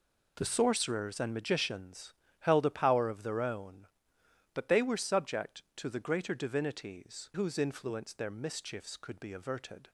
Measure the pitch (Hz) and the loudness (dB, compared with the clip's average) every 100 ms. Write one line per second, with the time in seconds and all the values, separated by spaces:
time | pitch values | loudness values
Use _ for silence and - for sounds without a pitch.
0 | _ _ _ - 139 - 240 220 - 110 | _ _ _ -4 0 4 4 4 0 -2
1 | 104 - 120 113 104 175 - 101 92 - | -4 -4 -4 -2 0 0 0 -4 -10 -16
2 | - _ _ _ - 156 143 - 139 123 | -18 _ _ _ 6 6 6 4 6 6
3 | 117 101 110 110 123 107 98 95 98 _ | 4 -2 -4 -2 -2 -4 -10 -18 -20 _
4 | _ _ _ _ _ - - 185 254 220 | _ _ _ _ _ -8 4 4 6 -2
5 | - 196 151 113 107 - _ - 143 117 | 2 2 2 -4 -4 -12 _ -8 -4 -4
6 | 123 165 175 156 135 135 151 - 104 90 | 0 -2 0 -4 0 0 -2 -4 -12 -12
7 | - - - 165 190 147 143 - 127 113 | -14 -16 -8 -4 -2 0 0 0 -4 -4
8 | 110 - 110 104 151 - - 101 - - | -6 -6 -6 -4 -6 -6 -8 -10 -10 -12
9 | - 107 107 95 92 131 - 95 - | -12 -10 -10 -8 -6 -6 -8 -16 -16